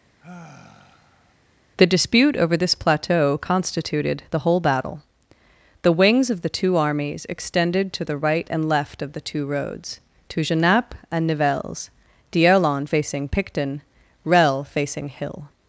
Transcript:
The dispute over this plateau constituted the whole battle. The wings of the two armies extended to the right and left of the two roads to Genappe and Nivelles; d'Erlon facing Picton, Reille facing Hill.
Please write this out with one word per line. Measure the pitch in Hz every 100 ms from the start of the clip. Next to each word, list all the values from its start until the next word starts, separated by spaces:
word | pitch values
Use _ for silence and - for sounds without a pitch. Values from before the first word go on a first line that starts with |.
| _ _ 156 180 160 131 - 107 - _ _ _ _ _ _ _ _ -
The | 180
dispute | 180 - 233 285 -
over | 165 165
this | 175
plateau | - - 151 - 170 143 147
constituted | - 185 175 - - 151 143 143 -
the | 160
whole | 165 175
battle. | 165 131 - 147 _ _ _ _ _ _ _ _
The | 175
wings | 165 196 247 254
of | 190
the | 165
two | - 185 180
armies | 151 147 143 156 -
extended | 170 - 180 170 185 196
to | -
the | 160 147
right | 151 160 -
and | 160 156
left | 151 147 -
of | 139
the | 147
two | - 151
roads | 139 143 139 - 165 - _ _ _
to | -
Genappe | 156 160 170 214 - - -
and | 165 160
Nivelles; | 151 147 139 - 165 - _ _ _ _
d'Erlon | 170 170 190 160 139
facing | 147 156 147 143 139
Picton, | - 196 - 139 143 _ _ _ _
Reille | 156 175 156 135
facing | 143 156 143 - 139
Hill. | - 147 - 147 _